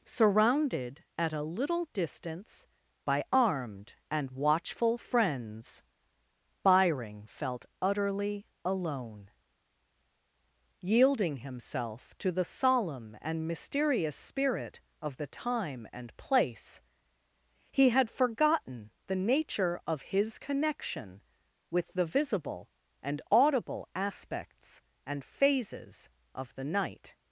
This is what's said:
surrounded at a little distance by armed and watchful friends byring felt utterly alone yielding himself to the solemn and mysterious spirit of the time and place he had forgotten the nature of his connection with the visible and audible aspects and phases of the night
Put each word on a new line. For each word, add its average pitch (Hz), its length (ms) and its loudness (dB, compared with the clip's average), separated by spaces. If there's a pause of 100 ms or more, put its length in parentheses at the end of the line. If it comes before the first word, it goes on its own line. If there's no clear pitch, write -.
surrounded 214 1000 2 (140)
at 165 140 0
a 151 120 -2
little 285 500 -2
distance 170 720 -6 (400)
by 143 260 2
armed 131 640 0 (160)
and 143 220 -2
watchful 156 680 2
friends 127 880 -2 (800)
byring 135 640 2
felt 127 380 -4 (160)
utterly 202 640 -2 (160)
alone 131 680 -4 (1500)
yielding 214 560 4
himself 120 840 -6
to 185 120 0
the 175 140 0
solemn 160 760 0
and 160 260 -2
mysterious 180 680 0
spirit 226 640 -4 (220)
of 143 160 -4
the 147 100 -4
time 165 640 -4
and 120 240 -10
place - 680 0 (880)
he 269 180 6
had 240 200 2
forgotten 233 840 0 (160)
the 190 100 0
nature 196 680 0
of 156 180 -2
his 214 360 -2
connection 277 840 -4 (460)
with 170 240 -2
the 175 120 2
visible 160 640 -2 (320)
and 143 180 -4 (120)
audible 226 640 4
aspects - 840 -6 (240)
and 139 200 -6
phases 233 840 -2 (280)
of 131 180 -8
the 131 100 -8
night 151 520 -4 (160)